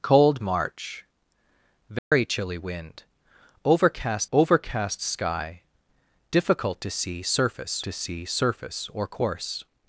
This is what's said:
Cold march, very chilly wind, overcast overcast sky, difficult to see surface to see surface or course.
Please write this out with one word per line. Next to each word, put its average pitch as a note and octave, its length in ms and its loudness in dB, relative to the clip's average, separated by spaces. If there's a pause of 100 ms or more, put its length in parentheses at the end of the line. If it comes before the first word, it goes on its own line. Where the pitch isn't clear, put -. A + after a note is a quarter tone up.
Cold C#3+ 400 6
march, - 640 -4 (800)
very A2+ 380 0
chilly F#2 320 -4
wind, E2+ 460 -10 (600)
overcast C3+ 680 2
overcast C#3 720 2
sky, E2+ 640 -6 (680)
difficult E3 480 0
to F#2+ 120 -6
see F2+ 320 -6
surface - 600 -2
to F#2+ 120 -8
see E2+ 320 -8
surface - 680 -4
or G#2 160 -6
course. - 560 -6 (240)